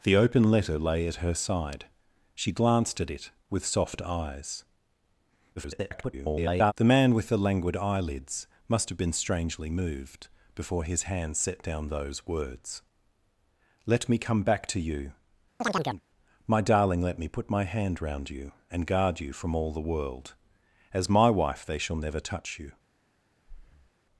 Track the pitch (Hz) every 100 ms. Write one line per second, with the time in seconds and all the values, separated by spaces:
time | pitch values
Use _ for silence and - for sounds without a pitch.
0 | 104 95 117 135 110 110 85 78 80 82
1 | 85 - 87 85 - 92 73 67 - _
2 | _ _ _ - - 87 117 117 117 -
3 | 80 73 - _ _ 95 - 104 82 -
4 | 85 87 76 69 - - _ _ _ _
5 | _ _ _ _ _ 92 73 - 98 -
6 | 127 65 76 78 87 90 104 - 113 131
7 | 131 113 - 110 98 98 87 90 101 98
8 | 87 67 67 - - _ - 113 - 90
9 | 87 - - 90 82 - 78 85 87 69
10 | 67 - - _ _ - 80 87 82 87
11 | 85 92 80 78 - - - 78 76 76
12 | 71 69 - 82 67 62 - - _ _
13 | _ _ _ _ _ _ _ _ - 120
14 | - 117 - 110 98 104 - 98 80 73
15 | 69 - _ _ _ _ 226 190 139 101
16 | _ _ _ _ - 110 98 104 101 87
17 | 90 82 80 - - 101 95 110 98 85
18 | 80 71 71 69 69 _ _ 87 82 95
19 | 95 82 73 67 87 82 80 78 78 80
20 | 69 64 - _ _ _ _ _ _ 95
21 | 90 101 117 101 76 69 - 76 - 82
22 | 78 76 - 87 - - 73 _ _ _
23 | _ _ _ _ _ - - - _ _
24 | _